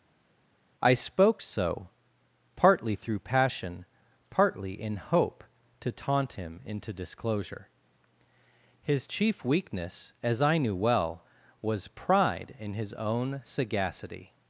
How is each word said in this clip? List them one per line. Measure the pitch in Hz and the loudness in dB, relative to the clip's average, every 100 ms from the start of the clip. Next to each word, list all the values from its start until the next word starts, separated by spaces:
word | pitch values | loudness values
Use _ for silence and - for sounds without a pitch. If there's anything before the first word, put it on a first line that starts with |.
| _ _ _ _ _ _ _ _ | _ _ _ _ _ _ _ _
I | 123 | 4
spoke | 127 - - 202 220 | 4 2 6 6 4
so, | - - 87 - 92 _ _ _ _ _ _ | -4 0 0 -2 -8 _ _ _ _ _ _
partly | - 180 190 117 101 | 4 6 6 0 -4
through | - 104 | -4 -6
passion, | - 131 131 - 90 90 90 _ _ _ _ | 0 2 2 0 -8 -10 -14 _ _ _ _
partly | - 196 - 95 95 | 2 2 2 -8 -6
in | 110 101 | -6 -6
hope | - 170 110 - - _ _ _ | 0 2 2 -4 -20 _ _ _
to | 127 | -8
taunt | - - 139 135 | -6 -2 0 0
him | - 85 82 - | -6 -10 -10 -8
into | 104 - | -8 -8
disclosure. | 92 90 - 117 104 98 - - _ _ _ _ _ _ _ _ _ _ _ | -8 -10 -6 -2 -2 -4 -12 -16 _ _ _ _ _ _ _ _ _ _ _
His | - 143 | -2 -2
chief | - - 220 - | -2 0 0 0
weakness, | 123 160 - 98 87 - - _ | 0 0 0 -6 -6 -8 -14 _
as | 120 113 | -2 2
I | 147 165 | 2 4
knew | 123 | 0
well, | 92 110 117 85 85 _ _ _ _ | 2 2 2 0 -4 _ _ _ _
was | 110 107 - | -4 -4 -6
pride | - - 196 156 87 92 - | -10 2 2 2 -2 -10 -10
in | 104 | -8
his | 101 104 | -6 -6
own | - 107 117 127 139 | -4 -2 -2 -2 -6
sagacity. | - - 117 104 92 - - 92 95 _ | -6 -4 0 0 0 -2 -10 -12 -16 _